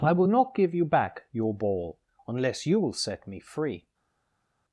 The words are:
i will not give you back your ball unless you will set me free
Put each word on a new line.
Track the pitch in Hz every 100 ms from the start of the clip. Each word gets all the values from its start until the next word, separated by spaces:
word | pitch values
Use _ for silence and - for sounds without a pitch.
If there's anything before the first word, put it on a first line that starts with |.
i | 147
will | 175 185
not | 240 254
give | - 185
you | 175 160
back | 156 98 - _
your | 113 110
ball | 104 107 95 85 - _ _ -
unless | 123 127 - 147
you | 208
will | 156
set | 98 - 98 -
me | 95
free | - - 156 87 _ _ _ _ _ _ _ _ _